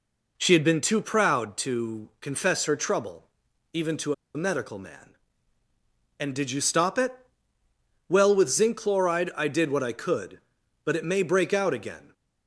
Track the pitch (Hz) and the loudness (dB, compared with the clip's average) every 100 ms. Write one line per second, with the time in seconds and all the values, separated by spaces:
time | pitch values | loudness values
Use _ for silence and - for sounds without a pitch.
0 | _ _ _ _ - 170 151 160 - 214 | _ _ _ _ 4 6 6 2 2 0
1 | - 220 190 135 107 101 135 120 113 110 | 0 2 4 2 -2 -6 -4 -2 -4 -8
2 | 107 _ 147 131 190 160 - 147 - 185 | -14 _ -10 -2 0 0 0 -2 0 -2
3 | 107 82 _ _ _ _ _ 160 156 156 | -4 -16 _ _ _ _ _ -4 -4 -4
4 | 147 143 _ 147 190 156 - 104 90 71 | -4 -6 _ -4 -2 -2 -6 -12 -14 -18
5 | - _ _ _ _ _ _ _ _ _ | -20 _ _ _ _ _ _ _ _ _
6 | _ _ 147 135 135 139 - 165 180 254 | _ _ -6 -4 -4 -2 0 2 2 0
7 | 254 - _ _ _ _ _ _ _ _ | -2 -6 _ _ _ _ _ _ _ _
8 | _ 185 202 196 165 - 220 226 208 196 | _ 4 6 6 4 4 2 2 0 2
9 | 180 170 175 - 151 139 156 139 123 110 | 2 0 -4 -2 -2 0 0 0 -2 -6
10 | - 139 90 92 _ _ _ _ - - | -2 -2 -4 -16 _ _ _ _ -4 -2
11 | 160 196 160 190 175 196 196 127 104 80 | -2 -2 2 0 2 0 0 -2 -6 -14
12 | - _ _ _ | -20 _ _ _